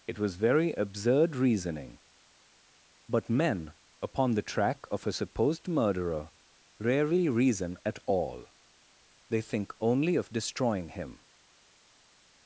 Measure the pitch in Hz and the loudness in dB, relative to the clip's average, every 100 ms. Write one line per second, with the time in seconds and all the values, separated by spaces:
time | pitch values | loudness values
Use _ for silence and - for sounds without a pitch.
0 | - 95 104 87 113 147 165 - 104 101 | -10 -4 -4 0 2 4 2 -2 -4 0
1 | 110 135 165 139 127 107 87 78 65 57 | 2 4 4 2 2 2 0 -6 -10 -18
2 | _ _ _ _ _ _ _ _ _ _ | _ _ _ _ _ _ _ _ _ _
3 | - 117 - 120 165 98 78 - _ _ | -2 -2 2 2 2 0 -6 -16 _ _
4 | - - 131 107 - - 104 143 - 101 | -6 0 2 2 0 0 0 0 -6 -4
5 | - - 98 - 120 160 - 156 110 92 | -4 -4 -6 0 0 0 -2 0 2 0
6 | 87 78 76 _ _ _ _ _ 110 135 | -2 -4 -6 _ _ _ _ _ 0 0
7 | 151 180 170 117 131 101 87 90 107 - | 2 2 2 2 2 2 -4 -4 -6 -6
8 | - 95 73 62 58 _ _ _ _ _ | 0 0 0 -6 -14 _ _ _ _ _
9 | _ _ _ 113 - 110 98 - 113 127 | _ _ _ -4 -2 -4 -4 -2 0 2
10 | 160 160 - 113 - - 127 101 82 95 | 2 0 -2 -6 -6 -2 0 0 -4 -8
11 | 71 58 _ _ _ _ _ _ _ _ | -10 -12 _ _ _ _ _ _ _ _
12 | _ _ _ _ | _ _ _ _